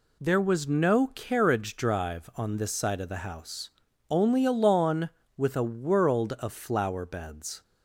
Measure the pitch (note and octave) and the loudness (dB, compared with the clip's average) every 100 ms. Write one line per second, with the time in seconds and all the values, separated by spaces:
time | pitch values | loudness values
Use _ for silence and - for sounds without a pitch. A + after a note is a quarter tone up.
0 | _ _ C#3+ F#3+ F#3+ F3+ C#3+ D3 E3+ A3+ | _ _ 0 2 2 0 0 2 4 4
1 | C4 - - B3 G3+ A#2 G#2 - A#2+ G2+ | 2 -4 -2 2 4 4 -2 -2 0 0
2 | F2 E2 - - G#2+ G#2+ G#2+ - G#2+ F#2+ | -2 -6 -10 -6 -4 -2 -4 -2 -2 -2
3 | F2+ F#2 F#2 E2 - - - _ _ _ | -6 -8 -8 -10 -12 -12 -14 _ _ _
4 | _ D#3+ A3 B3+ C4 A#3+ G#3+ F#3 D#3+ D#3 | _ 2 2 2 2 4 4 4 2 0
5 | E3 _ _ - C3+ C3 A#2 A#2 C#3 G3 | -4 _ _ -2 -2 0 -4 -4 0 2
6 | E3+ A#2+ A2+ C3 A2+ - - A2+ G2 F#2 | 4 2 -2 -4 -8 -10 -4 -2 0 -4
7 | F2 F2+ D#2+ D#2 - - _ _ | -8 -10 -10 -12 -14 -14 _ _